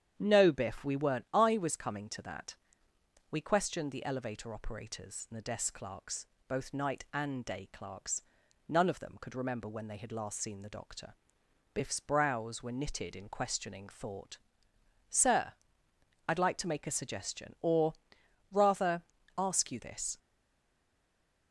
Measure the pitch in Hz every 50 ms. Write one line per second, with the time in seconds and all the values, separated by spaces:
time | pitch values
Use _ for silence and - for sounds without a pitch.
0 | _ _ _ _ 180 208 208 202 196 175 143 - 120 110 - - - 143 139 139
1 | 147 143 131 120 - _ - 196 226 226 226 220 175 156 - - - 123 104 101
2 | 101 107 - - - 95 78 67 - - - _ _ _ _ _ _ _ _ _
3 | _ _ _ _ _ _ - 156 - - 220 202 - - - 175 156 143 131 131
4 | - 139 135 131 120 113 107 - - 117 107 101 - 107 107 110 110 107 - -
5 | 92 95 - - - _ 117 113 104 - 117 110 - - - - 117 95 95 -
6 | _ - - - - _ _ _ _ _ 131 131 131 - - 135 143 139 131 -
7 | - _ - 147 147 143 135 127 117 - 98 90 95 - - - 107 98 98 101
8 | _ - - - _ _ _ _ _ _ _ _ _ - 143 165 185 185 147 -
9 | - - - - - - - 127 127 127 123 117 107 107 107 110 107 107 107 98
10 | - 107 117 110 107 104 - - - 110 101 98 98 104 - 95 90 _ - -
11 | - - - _ _ _ _ _ _ _ _ _ _ _ _ - 139 - - -
12 | _ - 143 147 147 143 127 113 110 117 117 - - 120 120 131 147 143 - -
13 | 101 87 - 95 98 107 - - 131 117 - - - 107 98 98 98 98 - -
14 | - 110 98 95 - _ - - _ _ _ _ _ _ _ _ _ _ _ _
15 | _ _ - - - 262 226 160 - - - _ _ _ _ _ _ _ _ _
16 | _ _ _ _ _ - 160 175 180 180 - - - 175 156 143 - 151 - -
17 | 143 - - 98 - - - - - - - _ - 170 165 160 156 160 160 _
18 | _ _ - _ _ _ _ _ _ _ 190 202 202 202 196 - 196 175 170 175
19 | - _ _ _ _ _ _ - 190 190 170 - - - 131 110 - - - -
20 | - - - - _ _ _ _ _ _ _ _ _ _ _ _ _ _ _ _
21 | _ _ _ _ _ _ _ _ _ _